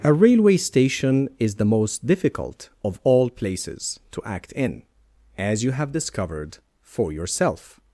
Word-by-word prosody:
A 150 0 +6
railway 215 +1 +7
station 135 -4 +2
is 110 -3 -1
the 105 - -1
most 110 0 0
difficult 185 +3 -1
of 105 -1 -5
all 130 -1 +5
places 100 -7 -6
to - - -9
act - - -9
in, - - -4 0.6
as 105 +3 -1
you 130 - +1
have 140 +1 -4
discovered 85 - -6 0.2
for 80 - -4
yourself.' 85 +4 -3
125 Hz, 145 wpm, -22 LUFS, 105-150 Hz, 0.6 s, railway